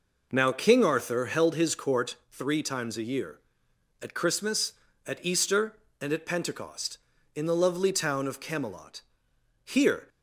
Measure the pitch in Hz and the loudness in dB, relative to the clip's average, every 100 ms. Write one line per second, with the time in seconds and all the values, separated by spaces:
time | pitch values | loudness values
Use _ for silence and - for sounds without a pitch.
0 | _ _ _ 127 131 127 202 254 196 127 | _ _ _ 2 2 2 6 8 6 2
1 | - 123 120 147 165 147 165 - - 123 | 0 -4 -2 2 2 4 -2 0 0 0
2 | - - _ - 135 156 143 131 117 110 | -2 -8 _ -8 -2 -2 -2 -6 -6 -6
3 | 110 135 85 - _ _ _ _ _ _ | -4 -4 -6 -12 _ _ _ _ _ _
4 | 120 - 170 - 208 214 - _ _ _ | -12 -2 -2 0 -2 -2 -4 _ _ _
5 | - 135 175 180 - 202 220 - _ _ | -10 -6 -2 -2 2 0 0 -10 _ _
6 | 143 156 156 175 156 - 85 - - - | -4 -4 -2 -4 -4 -8 -12 -10 -10 -10
7 | _ _ _ 151 160 170 180 175 190 185 | _ _ _ -6 -2 2 2 2 0 2
8 | 156 139 135 131 - 160 120 87 - - | 0 -2 -4 -6 -6 -4 -4 -10 -16 -20
9 | _ _ _ _ _ _ - 262 254 87 | _ _ _ _ _ _ -2 4 4 2
10 | - _ | -8 _